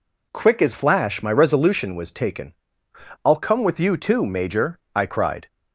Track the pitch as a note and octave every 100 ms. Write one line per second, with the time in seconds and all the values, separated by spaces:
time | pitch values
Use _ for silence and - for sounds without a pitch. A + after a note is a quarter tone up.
0 | _ _ _ - A3 A#3 D3 - C#3 F#3
1 | G#2+ - G#2+ A2+ D#3+ C#3+ E3 G3+ G2 F2
2 | E2+ - A2+ - D2 _ _ _ _ -
3 | - - C#3 D3+ - A3+ G#3 D#3+ F3+ F3+
4 | - A#3+ B2 F#2 F#2 G#2+ C#3 E3+ _ G#2+
5 | G2+ - E2+ - - _ _